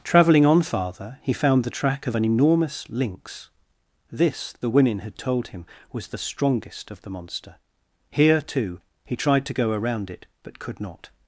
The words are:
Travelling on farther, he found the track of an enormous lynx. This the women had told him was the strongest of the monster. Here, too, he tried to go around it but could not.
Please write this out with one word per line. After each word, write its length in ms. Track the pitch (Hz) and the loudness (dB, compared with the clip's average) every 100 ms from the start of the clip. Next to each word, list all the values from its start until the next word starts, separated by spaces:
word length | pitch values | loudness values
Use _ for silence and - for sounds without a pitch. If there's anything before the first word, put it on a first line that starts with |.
Travelling 420 | - 175 165 151 | 4 4 8 6
on 160 | 147 165 | 8 4
farther, 580 | - 101 92 - 104 131 | 2 -4 -4 -8 -14 -8
he 120 | - | -4
found 300 | 123 143 131 | 0 2 2
the 60 | 117 | 0
track 380 | - 139 135 127 | -2 -4 -2 -4
of 100 | |
an 100 | 113 | 0
enormous 600 | 110 113 151 165 160 - - | 2 4 4 4 0 -6 -10
lynx. 600 | 113 123 90 - - - _ _ _ _ _ _ | -4 -4 -6 -16 -18 -20 _ _ _ _ _ _
This 420 | 120 165 - - - | 0 0 0 -14 -6
the 100 | 123 | 2
women 300 | 131 131 104 | 4 4 0
had 180 | 104 - | -8 -8
told 320 | 131 127 117 | -4 -4 -4
him 160 | 90 85 - _ | -14 -16 -20 _
was 160 | 120 - | -12 -10
the 100 | 107 | -10
strongest 720 | - - 139 123 - - - | -10 -2 0 0 -4 -18 -16
of 120 | 98 | -14
the 60 | 101 | -12
monster. 480 | 92 85 - - - _ _ _ _ _ | -12 -10 -12 -14 -20 _ _ _ _ _
Here, 320 | - 156 160 | 2 4 4
too, 380 | - 139 101 87 _ _ | 0 -4 -4 -6 _ _
he 100 | _ | _
tried 300 | 123 143 139 | -4 2 2
to 80 | 135 | 0
go 180 | 135 113 | -2 0
around 380 | 107 117 113 95 | 0 -2 -4 -6
it 160 | 90 - _ | -10 -18 _
but 160 | - - | -20 -14
could 200 | - - | -12 -8
not. 300 | 101 82 - _ | -10 -10 -20 _